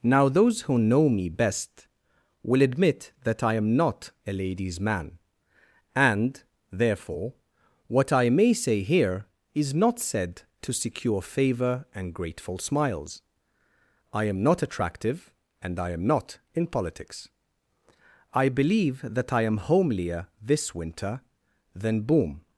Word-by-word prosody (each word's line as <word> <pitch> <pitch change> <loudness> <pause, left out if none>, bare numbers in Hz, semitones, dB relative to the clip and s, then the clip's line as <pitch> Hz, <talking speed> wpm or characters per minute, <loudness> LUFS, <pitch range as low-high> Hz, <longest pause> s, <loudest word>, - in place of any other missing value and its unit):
Now 135 +3 +6
those 220 - +4
who 130 -5 +1
know 130 +7 +5
me 95 -7 0
best 80 - -2 0.5
will 130 +4 +4
admit 150 +4 +2
that 115 -2 -2
I 110 -1 +3
am 110 +1 +1
not 165 +3 0
a 100 - -5
ladies' 95 -1 -5
man, 95 -4 -3 0.8
and, 120 +7 +3 0.3
therefore, 105 0 -2 0.5
what 135 +4 +2
I 125 -3 +5
may 215 - +6
say 215 - 0
here 100 - +1 0.3
is 150 -1 -1
not 235 +7 +3
said 90 - -3 0.2
to - - -5
secure 105 -5 -2
favor 125 - 0
and 90 -4 -9
grateful 90 +1 -8
smiles. 145 +7 -2 0.9
I 105 - -2
am 100 -2 -2
not - - +4
attractive - - -4 0.3
and 90 -1 -7
I 90 0 -3
am 85 0 -4
not - - 0 0.2
in 170 +1 0
politics. 90 - -7 1.0
I 135 - +4
believe 140 - +1
that 125 0 -4
I 115 -2 +3
am 110 -1 +1
homelier 95 - +1
this 145 - 0
winter 90 +9 -7 0.5
than 110 +3 -1
boom. 90 - +1
115 Hz, 135 wpm, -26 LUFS, 95-140 Hz, 1.0 s, Now